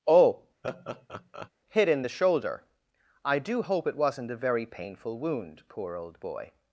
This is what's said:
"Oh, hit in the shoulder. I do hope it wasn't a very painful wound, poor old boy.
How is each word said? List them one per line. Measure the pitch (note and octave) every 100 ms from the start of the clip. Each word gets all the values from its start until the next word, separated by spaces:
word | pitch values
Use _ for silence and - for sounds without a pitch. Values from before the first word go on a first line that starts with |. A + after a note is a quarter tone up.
| -
"Oh, | E3+ C#3+ - _ _ B2 - - - _ - _ - - _ _
hit | A3 F#3
in | C#3+
the | B2+
shoulder. | - F#3 D#3+ G2+ A#1 _ _ _ _ _ _
I | C#3 C#3+
do | C#3 A#3+
hope | F3 F#3+ D#3
it | C3+
wasn't | D3 C3+ A#2+
a | A#2
very | B2+ A#2+ A2+
painful | - G2+ F#2 A#2 A#2
wound, | D#3+ C#3 E2+ D2+ _
poor | - F#2 F2
old | E2+ E2
boy. | F2+ C2+ C2 _ _